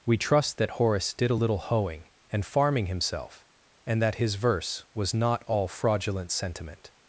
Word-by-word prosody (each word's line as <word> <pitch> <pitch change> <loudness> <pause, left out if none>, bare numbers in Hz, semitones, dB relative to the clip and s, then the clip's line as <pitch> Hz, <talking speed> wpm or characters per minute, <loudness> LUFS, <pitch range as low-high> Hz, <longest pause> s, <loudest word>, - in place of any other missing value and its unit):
We 115 -1 +4
trust 150 +6 +3
that 110 - 0
Horace 110 -6 +2
did 120 0 +1
a - - +3
little 115 -2 +1
hoeing 90 -5 -2 0.2
and 105 -3 -2
farming 140 -6 +2
himself, 90 -1 -4 0.4
and 115 0 0
that 110 -1 +2
his 110 -4 0
verse 110 -4 -1
was 100 -4 -1
not 120 +1 +1
all 105 -4 0
fraudulent 95 -1 -1
sentiment. 85 -4 -6
110 Hz, 170 wpm, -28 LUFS, 95-115 Hz, 0.4 s, We